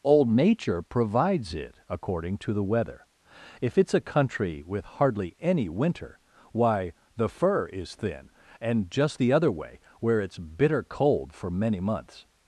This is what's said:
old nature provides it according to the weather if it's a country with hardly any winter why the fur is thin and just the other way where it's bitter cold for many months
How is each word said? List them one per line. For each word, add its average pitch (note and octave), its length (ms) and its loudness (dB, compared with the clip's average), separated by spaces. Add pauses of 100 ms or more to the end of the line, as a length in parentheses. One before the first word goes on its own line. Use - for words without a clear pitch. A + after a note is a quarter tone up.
old C#3+ 280 6
nature B2 500 2
provides A#2+ 720 0
it C#2+ 340 -10
according F2 520 -4
to - 140 -4
the G#2 100 0
weather A2 420 -2 (560)
if B2 160 0
it's F#3+ 160 4
a F3+ 80 2
country F#2+ 640 -2
with F#2+ 180 -6
hardly G#2 560 -2
any D#3+ 300 0
winter A#2 500 -4 (320)
why A2 420 0 (240)
the A2+ 120 0
fur E3+ 380 0
is F2 260 -10
thin D2 380 -6 (280)
and A2+ 300 0
just C#3+ 300 0
the B2 160 4
other D#3 180 2
way C#2 280 -10 (200)
where A2+ 220 2
it's F#2+ 180 -8
bitter G#2+ 440 -2
cold F2+ 500 0
for F#2+ 180 -8
many G2 300 -2
months F#2+ 460 -6 (200)